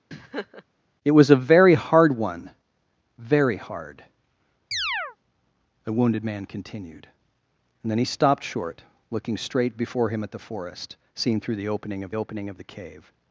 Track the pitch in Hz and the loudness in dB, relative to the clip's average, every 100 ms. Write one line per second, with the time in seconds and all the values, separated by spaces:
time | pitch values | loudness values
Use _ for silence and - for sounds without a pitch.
0 | _ - - 285 196 - _ _ _ _ | _ -20 -12 -12 -12 -18 _ _ _ _
1 | 147 151 139 135 127 165 190 151 - 160 | 6 8 8 6 8 8 8 6 4 4
2 | 165 120 104 85 92 _ _ _ _ _ | 4 2 -4 -6 -14 _ _ _ _ _
3 | _ - 117 147 135 92 - 92 76 73 | _ -20 0 2 2 -2 -8 -12 -14 -20
4 | - _ _ _ _ _ _ - 1077 906 | -20 _ _ _ _ _ _ -8 -6 -6
5 | 605 427 _ _ _ _ _ _ - 110 | -10 -16 _ _ _ _ _ _ -6 0
6 | 123 110 110 104 98 107 - 113 87 76 | 0 0 -6 -10 -12 -12 -12 -14 -14 -18
7 | - _ _ _ _ _ _ _ 113 110 | -20 _ _ _ _ _ _ _ -4 -2
8 | 127 - 143 143 - 120 85 - _ _ | -4 0 2 2 -4 -8 -8 -12 _ _
9 | _ 110 - 107 - 131 123 110 117 127 | _ -8 -6 -8 -4 -2 -2 -4 -6 -2
10 | 113 110 104 104 - 107 87 - - - | -2 -4 -8 -12 -12 -12 -12 -14 -18 -20
11 | _ - 127 110 - 107 104 104 107 98 | _ -6 -2 -2 -2 -6 -4 -6 -6 -10
12 | 95 110 107 107 101 92 - - 85 82 | -8 -8 -6 -8 -10 -12 -18 -16 -16 -18
13 | - _ _ | -20 _ _